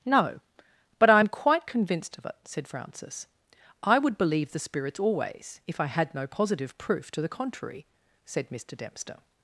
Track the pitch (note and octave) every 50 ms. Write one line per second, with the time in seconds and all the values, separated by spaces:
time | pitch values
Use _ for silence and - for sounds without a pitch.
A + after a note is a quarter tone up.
0 | _ B3 C#4 B3+ F3+ A#2+ - - _ _ _ - _ _ _ _ _ _ _ _
1 | A3+ A3 G#3+ G#3+ G#3+ G#3 - - - D4 D4+ E4+ - - - A#3+ G#3 E3+ F#3 E3
2 | - - - - - - - _ _ - - D#3 C#3 - - B2+ - - - -
3 | - - - - - _ _ _ _ _ _ _ - - _ _ - G3+ A3+ C#4
4 | C#4 C#4+ G#3+ - F#3+ D#3+ D3+ D#3 D3 - - D#3 - - - D3+ C3+ C#3 - -
5 | G3 A3 G#3+ D#3 A#2 G2 - - - - - - _ - E3 - D#3 C#3+ A#2 E3
6 | D#3+ C#3+ - C3+ C3+ C3+ - - G#3 G3+ G3+ C3+ C3+ B2 - - - - A3 -
7 | - - - - D3+ D#3+ - - B3+ C4 - - - A#2+ B2+ C3+ - _ _ _
8 | _ _ _ _ _ - - D#3 B2+ _ C3 A#2+ - - A2+ - A#2 G#2 _ -
9 | - - - - _ _ _ _